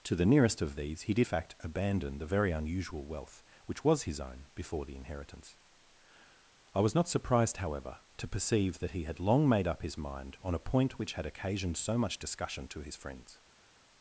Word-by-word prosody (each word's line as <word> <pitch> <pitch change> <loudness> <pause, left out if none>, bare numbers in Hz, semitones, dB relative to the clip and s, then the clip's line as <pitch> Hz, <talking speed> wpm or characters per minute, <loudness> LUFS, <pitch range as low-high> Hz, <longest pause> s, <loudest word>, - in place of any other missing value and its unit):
To - - +1
the 90 - +3
nearest 120 -4 +7
of 75 -4 -4
these 75 +4 -6
he 105 - +1
did, 120 +3 +4
fact, 80 -9 0
abandon 90 -5 -2
the 80 - -7
very 100 +2 +3
unusual 80 -1 -4
wealth 75 -3 -11 0.2
which - - -8
was 155 -2 +6
his 80 -4 -5
own 65 0 -12
before 70 - -6
the 70 0 -13
inheritance. 70 +1 -13 1.2
I 100 - +3
was 110 +6 +3
not 170 +1 +5
surprised, 125 -8 +3
however, 75 -8 -6 0.2
to - - -6
perceive 100 -3 +1
that 90 0 -4
he 90 -4 -4
had 85 +3 -8
long 120 - +5
made 105 -8 +5
up 85 - -2
his - - -6
mind 70 -3 -9
on 90 -2 -1
a - - -2
point 130 +3 +1
which 110 - -3
had - - -6
occasioned 95 -4 -3
so 110 +5 0
much 115 -6 0
discussion - - -5
to - - -10
his - - -9
friends. 65 -3 -14
90 Hz, 200 wpm, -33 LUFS, 75-110 Hz, 1.2 s, nearest